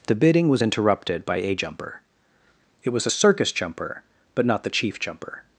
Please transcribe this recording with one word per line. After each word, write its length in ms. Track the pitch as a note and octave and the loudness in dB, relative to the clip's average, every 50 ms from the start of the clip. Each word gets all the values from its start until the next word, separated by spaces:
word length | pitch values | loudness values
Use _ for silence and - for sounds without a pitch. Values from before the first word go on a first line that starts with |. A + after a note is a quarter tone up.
| _ | _
The 80 | - A2+ | 0 2
bidding 340 | G#2 D#3 D#3+ E3 E3+ E3+ D#3 | 4 4 4 6 4 4 4
was 140 | C3+ A#2 | 2 2
interrupted 640 | A#2 A2 - A#2 G#2+ G#2+ G2 - - - F2 E2 D#2+ | 2 0 0 2 4 2 2 2 0 -4 -4 -4 -4
by 120 | - F2+ | -4 -4
a 160 | F#2 F#2 G2 G2 | -2 -2 -2 -2
Jumper. 480 | F#2 F#2 D#2+ D#2+ - D#2+ - - - _ _ _ _ _ _ _ _ _ _ _ _ _ _ _ _ _ | -4 -4 -8 -8 -12 -14 -14 -14 -18 _ _ _ _ _ _ _ _ _ _ _ _ _ _ _ _ _
It 60 | B2+ | -2
was 160 | A#2+ A#2+ - | -2 0 -2
a 40 | |
circus 440 | - - - - G#3 G3 - - - | -2 0 4 4 4 6 4 0 -2
Jumper, 520 | - - F#2+ E2+ E2 - E2+ - - - _ _ _ _ _ _ _ | -2 -4 -6 -6 -8 -10 -10 -10 -10 -14 _ _ _ _ _ _ _
but 100 | - A#2 | 0 0
not 180 | A#2+ A2 G2+ - | 2 0 0 -2
the 60 | G#2 | -4
Chief 300 | - - - G#2 - - | -4 -2 -4 -4 -6 -6
Jumper. 460 | - - E2 - - - - - _ _ _ | -10 -10 -10 -12 -14 -14 -14 -16 _ _ _